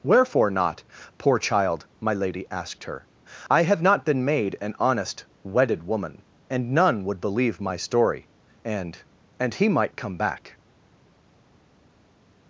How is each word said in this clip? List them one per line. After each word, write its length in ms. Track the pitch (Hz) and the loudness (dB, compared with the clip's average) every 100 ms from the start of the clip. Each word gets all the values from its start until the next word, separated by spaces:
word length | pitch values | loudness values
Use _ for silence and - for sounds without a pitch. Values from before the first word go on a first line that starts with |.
"Wherefore 460 | 127 226 254 139 107 | 4 4 4 2 2
not, 340 | 95 87 78 _ - - _ | 2 -2 -2 _ -20 -20 _
poor 180 | 143 123 | 2 2
child?" 480 | - 107 95 82 - _ | 2 2 2 -2 -8 _
my 140 | 110 | -4
lady 320 | 104 95 90 - | -2 -2 -4 -8
asked 360 | 92 87 - | -8 -8 -12
her. 200 | - 69 _ _ - - - | -12 -12 _ _ -20 -20 0
"I 100 | 143 | 2
have 220 | 170 190 | 4 2
not 200 | 180 196 | 4 2
been 220 | 156 135 | 2 0
made 320 | 127 151 98 - | 0 0 -2 -4
an 140 | 104 - | -8 0
honest, 480 | 123 117 92 - - _ | 0 0 -4 -10 -18 _
wedded 400 | 98 101 127 95 | -2 0 2 0
woman, 400 | 85 107 82 73 _ _ _ | -2 -4 -4 -10 _ _ _
and 240 | 127 120 | -4 0
none 320 | 139 180 110 | 2 2 2
would 160 | 95 98 | -4 -4
believe 400 | 104 104 127 92 | -2 0 -2 -2
my 160 | 98 90 | -6 -6
story, 500 | - 120 110 71 - _ _ _ | -2 2 2 0 -12 _ _ _
and 380 | 117 107 87 85 - _ _ _ | -6 -6 -6 -12 -20 _ _ _
and 140 | 123 | -6
he 160 | - 214 | 0 2
might 260 | 147 110 | 2 0
come 220 | - 110 87 | -4 -8 -2
back." 400 | 104 - - - _ _ _ _ _ _ _ _ _ _ _ _ _ _ _ _ _ _ | -4 -4 -14 -20 _ _ _ _ _ _ _ _ _ _ _ _ _ _ _ _ _ _